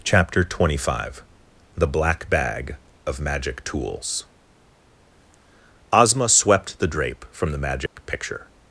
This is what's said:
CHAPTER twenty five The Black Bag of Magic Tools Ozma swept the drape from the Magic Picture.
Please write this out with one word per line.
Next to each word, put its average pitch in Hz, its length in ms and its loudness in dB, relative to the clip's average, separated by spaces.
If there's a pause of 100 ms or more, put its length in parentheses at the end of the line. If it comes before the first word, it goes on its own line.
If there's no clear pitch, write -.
CHAPTER 92 400 4
twenty 78 460 0
five 57 320 -6 (560)
The 80 100 2
Black 78 400 0
Bag 65 500 -2 (280)
of 69 140 -6
Magic 71 440 -6
Tools - 600 -6 (1700)
Ozma 120 340 6
swept - 520 4
the 92 80 0
drape 71 440 -4
from 82 200 -4
the 71 80 -6
Magic 67 480 -6
Picture. - 440 -10 (180)